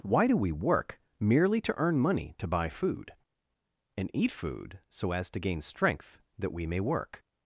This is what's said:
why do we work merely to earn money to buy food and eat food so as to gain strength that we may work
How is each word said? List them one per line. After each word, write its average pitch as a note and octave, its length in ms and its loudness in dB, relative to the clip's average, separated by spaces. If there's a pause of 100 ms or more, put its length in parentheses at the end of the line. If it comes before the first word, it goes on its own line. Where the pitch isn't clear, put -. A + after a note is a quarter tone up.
why B2+ 220 4
do B3+ 100 4
we G2+ 160 2
work G2 480 0 (200)
merely E3+ 420 4
to - 160 -2
earn D#3+ 220 2
money B2+ 400 0
to - 80 -4
buy E2+ 220 0
food - 420 -4 (840)
and F#2+ 180 -4
eat A3 180 0
food C2+ 480 -8 (100)
so - 220 -4
as F2+ 180 -2
to - 100 -6
gain F2 220 -2
strength - 580 -4 (200)
that F#2+ 120 -2
we E2+ 140 -4
may E2+ 140 -2
work A#2+ 440 -4 (220)